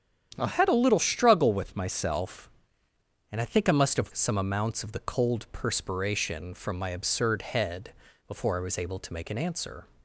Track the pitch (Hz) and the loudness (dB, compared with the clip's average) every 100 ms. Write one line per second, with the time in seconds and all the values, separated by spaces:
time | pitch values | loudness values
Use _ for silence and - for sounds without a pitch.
0 | _ _ _ - - - 381 240 254 190 | _ _ _ -4 -2 2 4 6 6 4
1 | - - 240 190 131 98 92 - 92 - | 2 4 6 8 6 2 -2 -4 -4 -2
2 | 85 76 92 - - _ _ _ _ _ | -2 0 -4 -8 -20 _ _ _ _ _
3 | _ _ _ 107 117 - - 147 139 - | _ _ _ -6 0 2 4 4 4 2
4 | 110 - - 101 95 101 110 - 107 - | -2 -4 -2 0 0 0 -2 -4 -8 -8
5 | - - 120 117 - - 117 - - 92 | -4 0 2 0 -4 -4 -2 -2 -4 -2
6 | 101 104 - 80 90 90 - 90 95 90 | -2 -2 -4 -6 -8 -8 -6 -4 -4 -4
7 | - - 117 107 - 120 92 87 117 - | -4 0 2 0 -2 -2 -2 -4 -12 -20
8 | - _ _ - 117 90 92 90 87 92 | -20 _ _ -4 -2 0 -2 -4 -4 -6
9 | - 85 - 107 175 170 - - - - | -8 -8 -6 -4 -4 -4 -8 -12 -16 -20